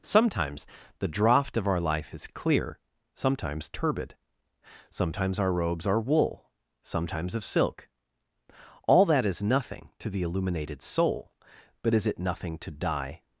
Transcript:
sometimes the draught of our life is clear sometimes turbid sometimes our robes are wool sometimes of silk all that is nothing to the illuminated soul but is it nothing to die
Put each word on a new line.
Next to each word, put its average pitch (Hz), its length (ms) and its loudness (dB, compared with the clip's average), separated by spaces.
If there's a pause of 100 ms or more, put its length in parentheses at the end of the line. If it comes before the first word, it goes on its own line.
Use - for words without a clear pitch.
sometimes 82 640 2 (340)
the 95 80 -2
draught 113 500 2
of 101 100 0
our 95 120 2
life 78 340 -2
is - 140 -10
clear - 520 -2 (340)
sometimes 78 560 -2
turbid 85 460 -4 (720)
sometimes 95 480 -2
our 95 160 2
robes 85 320 0
are 101 140 2
wool 117 500 0 (320)
sometimes 85 540 -4
of 113 100 -4
silk 98 420 0 (1000)
all 170 180 8
that 143 200 2
is 98 180 0
nothing 123 460 -2 (100)
to - 100 -6
the 95 140 -2
illuminated 85 580 -2
soul - 500 0 (520)
but 113 100 4
is 110 140 2
it 104 100 0
nothing 85 420 -4
to - 120 -8
die 76 500 -4 (180)